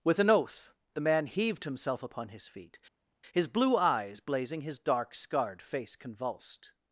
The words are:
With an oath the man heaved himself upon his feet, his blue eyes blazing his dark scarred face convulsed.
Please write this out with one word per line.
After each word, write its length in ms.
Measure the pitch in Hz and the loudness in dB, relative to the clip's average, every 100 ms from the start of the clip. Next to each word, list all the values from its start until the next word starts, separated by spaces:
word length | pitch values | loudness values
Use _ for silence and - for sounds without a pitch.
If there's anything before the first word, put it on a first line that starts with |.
With 160 | 165 170 | 4 4
an 100 | 202 | 6
oath 440 | 214 117 - - _ _ | 6 4 -8 -18 _ _
the 80 | - | -2
man 260 | 151 156 147 | 2 2 2
heaved 400 | 185 226 196 156 | 0 0 -2 -6
himself 360 | 127 - 127 | -4 -4 -4
upon 280 | 123 - 110 | -6 -10 -10
his 180 | 104 - | -10 -12
feet, 320 | 98 82 - - _ _ _ - | -12 -18 -20 -20 _ _ _ -4
his 140 | 175 156 | -2 0
blue 300 | 220 262 226 | 2 4 4
eyes 420 | 175 120 101 104 | 4 2 -2 -10
blazing 440 | - 135 127 160 | -2 -2 -2 -6
his 160 | 147 175 | -6 -6
dark 360 | - 123 - | 0 0 0
scarred 480 | - - 143 113 95 | -4 0 -2 -2 -6
face 320 | - 143 110 | -6 -6 -4
convulsed. 800 | - 123 107 127 101 - - - _ _ | -8 -8 -6 -6 -6 -10 -12 -14 _ _